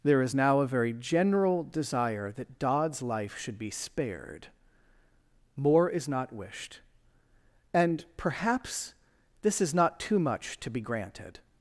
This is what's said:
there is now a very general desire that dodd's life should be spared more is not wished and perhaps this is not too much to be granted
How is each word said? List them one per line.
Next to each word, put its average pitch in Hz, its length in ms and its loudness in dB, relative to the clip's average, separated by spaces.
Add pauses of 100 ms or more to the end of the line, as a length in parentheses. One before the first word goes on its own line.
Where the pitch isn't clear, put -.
there 143 180 6
is 127 140 0
now 139 260 4
a 139 60 2
very 120 260 0
general 180 720 2
desire 120 680 -2
that 127 260 -12
dodd's 143 440 0
life 110 360 -4
should 104 200 -8
be 107 120 -6
spared - 760 -6 (1080)
more 151 340 6
is 147 180 -4
not 131 240 -4
wished - 480 -14 (920)
and 170 320 2 (100)
perhaps - 800 -4 (480)
this 208 200 0
is 156 120 0
not 170 260 4
too 214 200 2
much 131 400 -2
to - 100 -10
be 117 120 -4
granted 104 580 -8 (220)